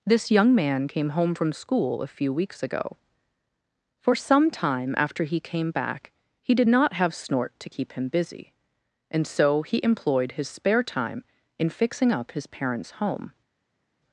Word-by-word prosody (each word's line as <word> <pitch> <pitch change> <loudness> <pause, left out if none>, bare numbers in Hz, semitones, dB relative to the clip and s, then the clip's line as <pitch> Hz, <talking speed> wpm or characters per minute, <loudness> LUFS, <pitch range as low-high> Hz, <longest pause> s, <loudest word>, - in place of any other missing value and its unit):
This 225 +2 +3
young 220 +4 +7
man 140 - +1
came 150 +1 -2
home 170 +2 +1
from 165 -2 -1
school 245 - -1
a - - -4
few 140 -1 -3
weeks 175 +7 -4
ago. - - -5 1.0
For 250 - +3
some 280 +6 +5
time 130 - -2
after 150 +3 0
he 165 +2 -2
came 165 0 -4
back - - -5 0.3
he 250 - +3
did 250 -1 +4
not 250 0 +5
have 180 -2 +1
snort 130 -3 -3
to - - -12
keep 135 - -7
him 130 0 -4
busy, 170 +3 -4 0.6
and 160 0 0
so 145 +1 +3
he 230 +9 -1
employed 145 - +1
his 145 -2 -5
spare 220 +6 +2
time - - -5 0.3
in 165 0 +1
fixing 235 - +1
up 120 - -3
his 150 -2 -6
parents' 125 -3 -6
home. - - -4
165 Hz, 170 wpm, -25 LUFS, 140-230 Hz, 1.0 s, young